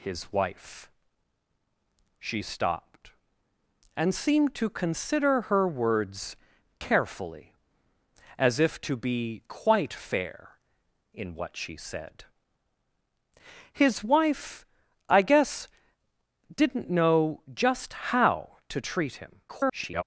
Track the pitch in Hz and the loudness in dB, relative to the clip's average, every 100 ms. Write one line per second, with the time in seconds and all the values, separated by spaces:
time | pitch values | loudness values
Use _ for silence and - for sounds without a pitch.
0 | 101 90 - 101 92 - - - - _ | -6 -8 -2 0 0 -4 -18 -18 -20 _
1 | _ _ _ _ _ _ _ _ _ _ | _ _ _ _ _ _ _ _ _ _
2 | _ _ - 107 - - 95 82 _ _ | _ _ -6 -6 -6 -2 -2 -2 _ _
3 | - _ _ _ _ _ _ _ _ - | -20 _ _ _ _ _ _ _ _ -2
4 | 170 185 - 302 294 - 220 - 175 165 | -2 0 2 4 2 0 -6 -2 -4 -4
5 | - 302 285 269 - 196 185 139 113 110 | -2 0 2 0 2 2 2 0 2 2
6 | 98 98 - - _ _ _ _ - 202 | 0 -8 -12 -14 _ _ _ _ 0 2
7 | 113 - 90 78 - _ _ _ _ _ | 2 -6 -10 -10 -18 _ _ _ _ _
8 | _ _ - - 131 120 160 - - 127 | _ _ -20 0 2 4 0 0 -6 -4
9 | 127 120 117 113 _ - 220 214 143 - | -2 -2 -4 -8 _ -4 2 2 0 -8
10 | - 101 90 - - _ _ _ _ _ | -4 -4 -4 -10 -20 _ _ _ _ _
11 | _ - 95 82 85 - - 82 - 87 | _ -12 -10 -8 -10 -8 -12 -12 -12 -12
12 | 78 - - _ _ _ _ _ _ _ | -12 -18 -20 _ _ _ _ _ _ _
13 | _ _ _ _ - - - - 277 214 | _ _ _ _ -20 -20 -20 2 2 2
14 | 208 294 311 277 - - - _ _ _ | 2 4 4 0 -6 -14 -20 _ _ _
15 | - 180 185 196 180 - - _ _ _ | 4 4 6 4 4 -2 -10 _ _ _
16 | _ _ _ _ _ - 294 240 - 175 | _ _ _ _ _ 0 0 0 0 2
17 | 165 160 156 - - 123 247 254 - - | 4 4 2 -4 -14 0 2 2 -8 -10
18 | - 247 202 82 - - _ 143 - - | -2 4 4 4 -6 -20 _ -6 -4 -4
19 | 143 - - - _ - 269 - - - | -4 -6 -18 -18 _ -2 -2 -2 -6 -4